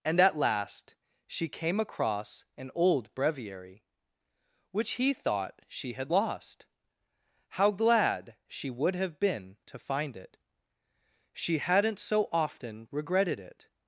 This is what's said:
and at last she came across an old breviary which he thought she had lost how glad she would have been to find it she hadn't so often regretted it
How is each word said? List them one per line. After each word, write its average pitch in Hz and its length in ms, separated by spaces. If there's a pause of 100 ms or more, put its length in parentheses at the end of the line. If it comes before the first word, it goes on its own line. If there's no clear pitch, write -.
and 165 160
at 180 180
last 110 580 (320)
she - 200
came 170 320
across 113 680 (120)
an 131 180
old 165 400
breviary 104 680 (880)
which 220 200
he 262 220
thought 101 540
she - 260
had 135 200
lost 175 560 (880)
how 202 180
glad 175 680 (100)
she - 220
would 131 260
have 180 240
been 104 460
to - 140
find 139 360
it 92 220 (960)
she 165 260
hadn't 202 400
so 214 320
often 117 600
regretted 156 480
it - 300 (200)